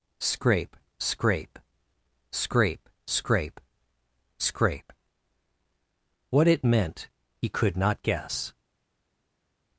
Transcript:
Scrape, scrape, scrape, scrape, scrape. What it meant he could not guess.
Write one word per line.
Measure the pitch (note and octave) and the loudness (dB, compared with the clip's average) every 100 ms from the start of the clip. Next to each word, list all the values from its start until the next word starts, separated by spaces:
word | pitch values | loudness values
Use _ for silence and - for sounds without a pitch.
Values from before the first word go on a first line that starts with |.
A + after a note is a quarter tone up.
| _ _ | _ _
Scrape, | - - B2+ F#2+ E2 - _ _ | -8 -2 0 0 -2 -16 _ _
scrape, | - - A#2 E2+ - - _ _ _ _ _ _ _ | -8 -2 0 0 -6 -20 _ _ _ _ _ _ _
scrape, | - - A#2+ G2+ - _ _ - | -10 -2 2 2 -2 _ _ -6
scrape, | - - G#2+ D2+ - _ _ _ _ _ _ _ _ | -6 0 0 -2 -12 _ _ _ _ _ _ _ _
scrape. | - - G#2+ C#2+ - - _ _ _ _ _ _ _ _ _ _ _ _ _ | -6 0 0 0 -14 -20 _ _ _ _ _ _ _ _ _ _ _ _ _
What | C3+ E3+ | 2 4
it | E3+ | 4
meant | A#2+ A#2 F2 - - _ _ _ | 4 2 0 -6 -18 _ _ _
he | A2+ | -6
could | - G#2+ | 0 0
not | F2+ G2 G#2 | 2 0 0
guess. | - - - - - _ _ _ _ _ _ _ _ _ _ _ _ | -2 -4 -6 -10 -10 _ _ _ _ _ _ _ _ _ _ _ _